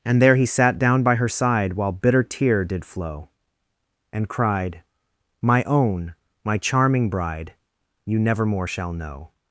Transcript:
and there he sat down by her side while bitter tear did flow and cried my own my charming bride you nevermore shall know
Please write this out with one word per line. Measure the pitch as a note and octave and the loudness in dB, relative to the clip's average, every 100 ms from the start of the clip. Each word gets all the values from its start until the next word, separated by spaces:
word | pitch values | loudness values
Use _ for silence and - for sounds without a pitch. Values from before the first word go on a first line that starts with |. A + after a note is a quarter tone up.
and | A#2 A#2+ | 2 4
there | C3 | 6
he | C3 | 6
sat | B2 - B2 - | 2 2 2 2
down | B2+ C3 | 2 2
by | B2 | 2
her | A#2+ A#2+ | 2 0
side | - B2 A#2 G2 | -2 -2 0 -2
while | F#2 G2 | -2 -4
bitter | F#2 B2 B2+ | 0 2 2
tear | A#2+ - C3+ G#2 | 0 -2 0 2
did | F2+ F#2 | 0 -6
flow | - G2 E2 D2 D2 _ _ _ _ _ _ _ _ | -8 -10 -8 -10 -14 _ _ _ _ _ _ _ _
and | G#2+ G#2+ | -6 -6
cried | - A2+ G2 F#2 E2+ _ _ _ _ _ _ | -2 0 0 -4 -8 _ _ _ _ _ _
my | A#2 B2 | 2 2
own | - C#3+ A#2+ F2+ E2+ - _ _ | 2 2 2 -2 -6 -12 _ _
my | G#2+ G#2+ | -4 -4
charming | - C3 C3 C3 A2+ | 0 2 2 2 0
bride | F#2 E2+ D#2+ D#2+ _ _ _ _ _ | -2 -4 -6 -12 _ _ _ _ _
you | - A2 | -4 0
nevermore | A2 A2 G#2+ G2 | 2 2 0 -2
shall | F2+ - F2 | -4 -6 -6
know | E2+ D#2 C#2+ D#2+ _ _ | -8 -10 -12 -18 _ _